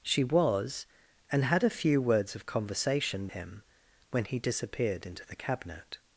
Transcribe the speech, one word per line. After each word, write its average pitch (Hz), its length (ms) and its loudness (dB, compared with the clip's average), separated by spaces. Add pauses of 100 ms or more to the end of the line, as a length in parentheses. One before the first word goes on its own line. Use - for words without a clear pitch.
She - 220 0
was, 127 600 2 (460)
and 139 140 4
had 165 180 4
a 240 60 4
few 147 320 2
words 110 340 2
of 107 100 -12
conversation 104 840 -2
him 90 340 -10 (480)
when 120 140 0
he 123 160 -4
disappeared 110 680 -2
into 90 220 -10
the - 80 -14
cabinet. - 640 -8 (180)